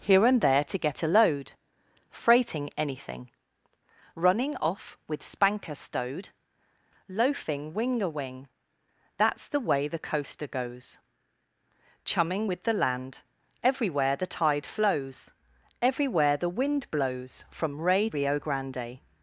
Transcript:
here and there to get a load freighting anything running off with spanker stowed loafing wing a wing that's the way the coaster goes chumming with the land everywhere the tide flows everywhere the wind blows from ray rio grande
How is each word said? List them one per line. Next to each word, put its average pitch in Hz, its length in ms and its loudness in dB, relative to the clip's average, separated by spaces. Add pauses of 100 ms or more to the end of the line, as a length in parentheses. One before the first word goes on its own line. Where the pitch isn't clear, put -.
here 196 220 6
and 254 160 4
there 139 220 4
to - 160 -4
get - 240 -2
a 147 40 0
load 160 440 2 (580)
freighting 233 680 2
anything 127 540 -6 (880)
running 214 400 2
off - 420 -4 (100)
with 151 140 -4
spanker 196 540 -2
stowed 135 540 -4 (800)
loafing 175 680 -2
wing 240 260 0
a 190 80 0
wing 135 380 -6 (680)
that's - 300 0
the 294 120 0
way 147 280 2
the 156 120 -4
coaster - 480 -4
goes 123 500 -6 (1040)
chumming 185 440 -2
with 185 180 -4
the 226 80 0
land 131 520 -2 (380)
everywhere 143 540 2
the 185 100 -2
tide 147 400 0
flows 151 680 -2 (500)
everywhere 202 560 2
the 175 100 -2
wind 269 440 -2
blows 127 600 -4
from 147 300 -4
ray 185 260 2
rio 143 340 0
grande 135 580 -4 (240)